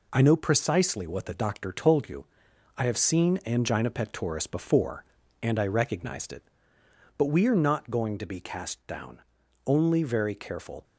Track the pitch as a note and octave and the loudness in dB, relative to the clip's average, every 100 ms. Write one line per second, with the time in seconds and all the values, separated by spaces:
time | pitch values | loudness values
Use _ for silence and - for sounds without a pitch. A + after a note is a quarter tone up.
0 | _ A#2+ C#3 D#3+ - D3+ - D#3+ F#3 G#2 | _ 4 6 6 4 0 2 2 0 -4
1 | E2+ F#2 - F2+ G#2+ - G2 - - D3 | -6 -6 -6 -4 -4 -4 -8 2 4 4
2 | - C#2 - _ _ _ _ - B2 A2+ | 0 -12 -14 _ _ _ _ -4 -2 0
3 | - E3 E3+ F#3 - A#2+ A#2 A2 A#2 - | 2 2 2 0 0 0 2 0 0 -4
4 | A2 - F#2 D#2 - F2 - C#3 E2 - | -8 -6 -6 -4 -6 -8 2 2 2 -8
5 | _ _ _ _ A2+ G#2+ G2+ A2 A#2 F#2+ | _ _ _ _ -2 0 0 0 0 -4
6 | B2 - - - _ _ _ _ _ _ | -6 -10 -12 -14 _ _ _ _ _ _
7 | _ - C#3+ D#3 A3+ G#3+ D3 D3 - A#2 | _ -2 2 4 4 4 2 0 -2 -2
8 | A2 G#2 F2+ F#2 - F2+ - - - D#2 | -2 -4 -6 -8 -8 -10 -10 -12 -12 -12
9 | C2+ A#1+ _ _ _ _ - D3 E3 E3 | -12 -18 _ _ _ _ 0 2 4 2
10 | D3 A2+ G#2+ G2+ - F2 - C#2+ _ | 0 0 -2 -4 -8 -10 -10 -16 _